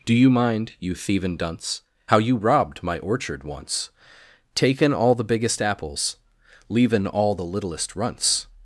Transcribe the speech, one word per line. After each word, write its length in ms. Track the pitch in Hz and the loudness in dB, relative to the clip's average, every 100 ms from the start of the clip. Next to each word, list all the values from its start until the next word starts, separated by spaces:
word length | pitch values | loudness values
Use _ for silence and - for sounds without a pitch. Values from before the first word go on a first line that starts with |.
Do 120 | - | 2
you 160 | 117 131 | 6 6
mind, 420 | 123 120 110 113 - | 6 2 0 -4 -8
you 140 | 90 | -6
thievin' 440 | 87 - 98 92 85 | -6 -2 -2 -2 -4
dunce, 440 | 85 85 - - _ _ - | -6 -6 -8 -10 _ _ 2
How 100 | 107 | 4
you 180 | 110 | 4
robbed 460 | 127 107 143 78 71 | 0 2 2 0 -6
my 160 | 87 78 | -6 -6
orchard 440 | 90 131 - 71 | -4 -6 -6 -10
once, 480 | 71 69 - - - _ - - - _ _ | -10 -12 -8 -8 -8 _ -20 -20 -20 _ _
Takin' 380 | - 127 135 147 | 0 0 4 2
all 200 | 110 117 | 4 2
the 100 | 120 | 2
biggest 380 | 110 113 117 - | 0 0 0 -2
apples, 560 | 104 101 78 71 - - _ _ _ - _ | -2 -4 -8 -6 -6 -8 _ _ _ -20 _
leavin' 360 | 110 123 110 | 2 4 2
all 300 | 95 104 104 | 0 0 0
the 100 | 92 | 0
littlest 500 | 87 98 98 78 - | -4 -6 -6 -8 -8
runts? 520 | 90 110 - - - - - | -4 -6 -2 -2 -2 -6 -20